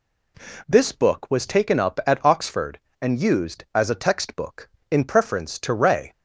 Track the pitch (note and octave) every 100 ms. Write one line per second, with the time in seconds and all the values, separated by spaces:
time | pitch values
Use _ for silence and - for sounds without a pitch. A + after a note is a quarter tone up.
0 | _ _ _ - - - - G3+ C4 -
1 | A2 E2+ - C3 - G3 G#3 D#3 F#2 -
2 | - C#3 D3 D#3+ - - D2 D#2 _ _
3 | B2+ B2 G#3+ A#2+ E2 - - A2 G#2+ A#2
4 | F3+ - - - - - - _ _ D3
5 | C3+ A3+ A3+ G2 D#2 - - A2 D#3+ F#2+
6 | C2 _